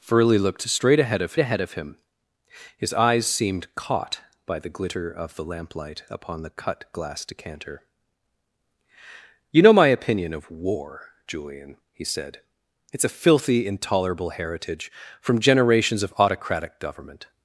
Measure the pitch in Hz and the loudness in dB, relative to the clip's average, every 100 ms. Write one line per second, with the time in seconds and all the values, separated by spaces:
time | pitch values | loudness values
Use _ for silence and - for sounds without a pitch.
0 | - 117 117 107 95 - - - 123 151 | 4 4 6 4 2 -2 -6 0 4 4
1 | 123 95 87 - 131 107 92 - 73 - | 2 -2 -2 -2 0 -2 -4 -8 -12 -16
2 | _ _ _ _ _ - - _ 107 - | _ _ _ _ _ -20 -20 _ -4 2
3 | 117 120 110 - 104 95 - - - 117 | 2 2 0 -2 -2 -2 -8 -14 -4 -4
4 | - - _ _ - 82 85 - 92 95 | -4 -12 _ _ -8 -8 -8 -8 -6 -6
5 | 85 82 80 - 80 85 82 82 76 76 | -8 -8 -10 -10 -10 -10 -10 -12 -12 -14
6 | - 85 - 82 78 - - - - - | -14 -14 -12 -10 -12 -10 -8 -8 -12 -10
7 | 76 71 - - 85 76 - 71 _ _ | -10 -10 -14 -14 -16 -14 -14 -16 _ _
8 | _ _ _ _ _ _ _ _ _ _ | _ _ _ _ _ _ _ _ _ _
9 | - - - _ _ 123 208 208 147 123 | -20 -20 -20 _ _ 6 8 8 6 4
10 | - 107 85 80 - 80 92 98 71 - | 0 -2 -2 -6 -10 -6 -4 -4 -8 -16
11 | - _ - 78 73 69 69 67 _ _ | -20 _ -14 -12 -12 -14 -18 -20 _ _
12 | 80 - 71 - _ _ _ _ _ - | -8 -6 -8 -16 _ _ _ _ _ -2
13 | 120 - 175 151 - 120 101 98 - 98 | -2 2 4 4 4 0 0 -6 -2 0
14 | 92 87 85 - 82 82 - 78 - - | 0 -2 -6 -6 -8 -8 -8 -10 -12 -18
15 | - - - 120 123 131 120 113 - 110 | -20 -6 0 2 4 4 6 4 4 -2
16 | 98 - 101 95 - 85 80 _ 76 73 | -4 2 2 2 -4 -4 -4 _ -10 -10
17 | 71 73 - _ | -20 -20 -20 _